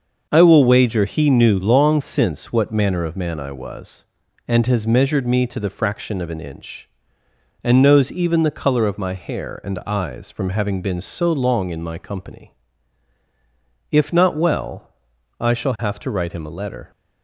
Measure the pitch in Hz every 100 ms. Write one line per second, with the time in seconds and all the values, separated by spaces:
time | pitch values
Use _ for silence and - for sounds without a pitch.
0 | _ _ _ 156 180 160 127 127 123 113
1 | 98 - 151 123 117 98 98 127 147 156
2 | - - 104 78 - 117 104 107 101 90
3 | 82 87 87 82 69 67 64 55 - -
4 | _ _ _ _ - 120 117 120 107 120
5 | 139 147 123 127 123 110 101 - 107 104
6 | - 98 82 80 73 - - - - _
7 | _ _ _ _ _ _ 123 127 139 147
8 | 127 180 175 165 160 - 143 127 107 98
9 | 95 92 - 117 69 50 - 95 - 104
10 | 82 58 - - 95 101 101 95 95 90
11 | - - 170 151 127 120 92 82 82 82
12 | - 98 - 76 - _ _ _ _ _
13 | _ _ _ _ _ _ _ _ _ 151
14 | 147 170 185 151 170 87 58 87 _ _
15 | _ _ _ _ 120 117 135 120 113 101
16 | 135 101 87 87 78 82 104 58 - _
17 | _ _